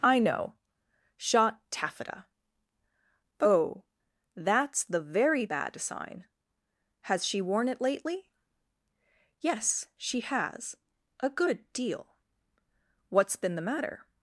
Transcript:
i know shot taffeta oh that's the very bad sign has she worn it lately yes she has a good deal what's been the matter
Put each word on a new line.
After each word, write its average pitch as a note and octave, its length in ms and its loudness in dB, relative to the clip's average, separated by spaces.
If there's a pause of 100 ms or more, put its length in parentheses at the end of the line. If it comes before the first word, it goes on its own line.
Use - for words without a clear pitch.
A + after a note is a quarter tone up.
i B3+ 160 6
know E3+ 340 0 (640)
shot A3 440 2 (100)
taffeta - 540 -8 (1120)
oh F#3+ 440 4 (520)
that's A3 480 2
the E3+ 180 0
very A#3 440 2
bad - 380 -4
sign - 440 -10 (760)
has F#3 220 0
she G3 160 -2
worn G3+ 280 0
it - 120 -6
lately D4 500 -4 (1080)
yes - 460 -2 (100)
she - 240 -4
has - 540 -4 (460)
a C4+ 80 0
good C#4 440 -2
deal - 440 -6 (920)
what's G3 280 2
been F3+ 180 -2
the E3 60 -4
matter - 480 -6 (140)